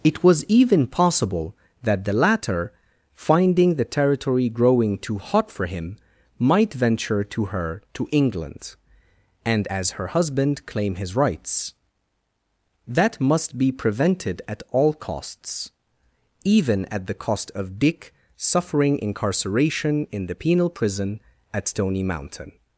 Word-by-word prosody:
It 155 +2 +2
was 180 -4 +7
even 210 - +6
possible 125 - +1 0.3
that 100 -2 0
the 100 - -1
latter, 100 - +2 0.4
finding 180 +2 +4
the 120 -5 0
Territory 135 -3 +1
growing 120 -3 +3
too 105 0 -6
hot 215 - 0
for 95 - -4
him, 90 +2 -8 0.4
might 190 - +4
venture 115 -5 0
to 105 +2 -4
her 90 -5 -6
to - - -5
England, 120 - -1 0.7
and 110 -3 +1
as 95 0 -2
her - - -7
husband 145 -4 0
claim 105 -4 -3
his 90 -1 -8
rights. - - -1 1.1
That 190 - +1
must 155 0 +1
be 130 0 +3
prevented 115 - -1
at 105 0 -9
all 145 +4 +4
costs, 155 - -9 0.7
even 140 - +3
at 100 -3 -7
the - - -3
cost - - -4
of 95 0 -8
Dick 155 +5 0 0.2
suffering 145 -5 +1
incarceration 110 - 0
in 100 -3 -5
the 90 - -6
penal 175 - +2
prison 105 - -3 0.3
at - - -2
Stony 95 -2 -1
Mountain. 85 -7 -7
120 Hz, 130 wpm, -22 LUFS, 100-155 Hz, 1.1 s, was